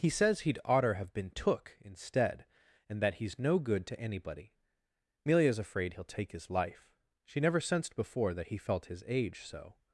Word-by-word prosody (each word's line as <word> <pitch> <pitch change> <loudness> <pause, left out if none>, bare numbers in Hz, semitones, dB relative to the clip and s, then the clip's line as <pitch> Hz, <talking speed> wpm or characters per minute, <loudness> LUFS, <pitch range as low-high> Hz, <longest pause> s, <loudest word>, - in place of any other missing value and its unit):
He 170 - +5
says 210 +3 +4
he'd 150 -3 0
oughter 125 -4 +5
have 95 -1 -8
been 100 -3 -5
took - - -1
instead, 95 -3 -1 0.4
and 105 0 -4
that 105 - +4
he's 110 +1 -5
no 150 +8 +4
good 105 - 0
to - - -9
anybody. 110 -4 -8 0.7
'Melia's 150 -6 +6
afraid 90 -4 -3
he'll 90 - -11
take 100 +2 -7
his 85 -1 -12
life; 90 -1 -3 0.3
she - - -4
never 170 +2 +4
sensed 170 0 0
before 100 -3 -1
that 85 -1 -7
he 105 - -5
felt 95 -2 -2
his 90 +1 -11
age 120 -4 -1
so." - - -13
105 Hz, 185 wpm, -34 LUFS, 95-145 Hz, 0.7 s, Melia's